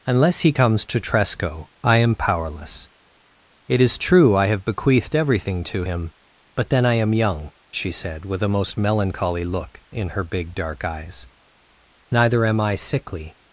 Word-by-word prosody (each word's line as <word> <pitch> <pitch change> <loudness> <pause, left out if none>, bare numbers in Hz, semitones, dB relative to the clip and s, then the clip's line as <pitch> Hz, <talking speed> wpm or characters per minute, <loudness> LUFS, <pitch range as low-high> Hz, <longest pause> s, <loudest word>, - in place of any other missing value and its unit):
"Unless 135 +8 +4
he 160 -4 +4
comes 120 -7 +2
to - - -1
Tresco 80 -1 -1
I 115 -1 +5
am 115 -1 +3
powerless. 80 -7 -4 0.8
It 125 - +1
is 125 -2 +6
true 170 - +6
I 100 0 +3
have 100 -1 -1
bequeathed 120 +5 +1
everything 105 - 0
to 90 -2 -3
him, 85 -2 -6 0.5
but - - -2
then 130 -2 +3
I 120 -1 +3
am 110 -1 +1
young," 95 -10 -1 0.2
she - - -2
said, 80 +3 -1
with 95 -1 -6
a 105 - +1
most 100 -3 0
melancholy 95 -4 -1
look 90 0 -7
in 100 -6 -5
her 95 +5 -4
big 85 0 -6
dark 80 -3 -7
eyes. 80 +2 -6 0.8
"Neither 120 -1 +3
am 110 0 +1
I 105 -1 0
sickly." 95 - -3
100 Hz, 170 wpm, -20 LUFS, 85-115 Hz, 0.8 s, is